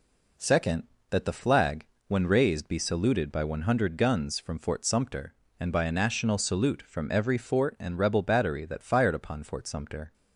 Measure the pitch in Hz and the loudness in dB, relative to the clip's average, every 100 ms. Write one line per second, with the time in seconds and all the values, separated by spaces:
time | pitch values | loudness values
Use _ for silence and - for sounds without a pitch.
0 | _ _ _ _ - 147 - 82 - _ | _ _ _ _ 2 2 4 -2 -6 _
1 | _ 95 - - 113 135 78 76 - _ | _ -2 -2 -4 2 4 4 -2 -14 _
2 | _ 98 87 104 127 76 - 82 - 85 | _ 0 4 4 4 2 -4 -6 -2 0
3 | 110 110 71 80 78 78 87 117 98 82 | 2 2 -2 -2 -2 -2 0 0 0 2
4 | 120 107 71 - - 80 - - - 113 | 0 2 -2 -6 -6 -6 -4 -4 -2 -2
5 | 131 69 76 _ _ _ 87 85 82 87 | -2 -8 -12 _ _ _ -2 0 0 0
6 | 110 - 113 104 - 92 135 - - - | 0 0 0 0 0 0 0 -2 -8 -8
7 | 76 101 110 123 - 131 139 - 90 87 | -2 -2 0 -2 0 0 0 -4 -8 0
8 | 101 107 92 113 101 73 80 - - 123 | 2 2 2 2 2 -4 -8 -10 0 2
9 | 117 78 - 76 76 67 - 73 73 76 | 2 0 -6 -10 -8 -10 -8 -8 -8 -10
10 | 78 _ _ | -12 _ _